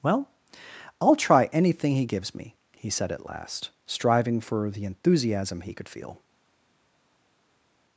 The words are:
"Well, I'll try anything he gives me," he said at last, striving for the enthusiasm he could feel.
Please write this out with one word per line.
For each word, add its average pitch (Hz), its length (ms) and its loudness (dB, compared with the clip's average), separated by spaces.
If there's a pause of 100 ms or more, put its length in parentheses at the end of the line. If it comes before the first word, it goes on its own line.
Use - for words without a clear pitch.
"Well, 233 260 0 (680)
I'll - 160 6
try 131 360 4
anything 160 440 2
he 131 100 0
gives 98 320 -4
me," - 220 -14 (200)
he 104 140 -10
said 98 200 -4
at - 160 -8
last, - 440 -12 (140)
striving 117 560 0
for 104 300 -2
the 101 140 -8
enthusiasm 101 800 0
he 98 120 -12
could - 160 -14
feel. - 340 -14 (1700)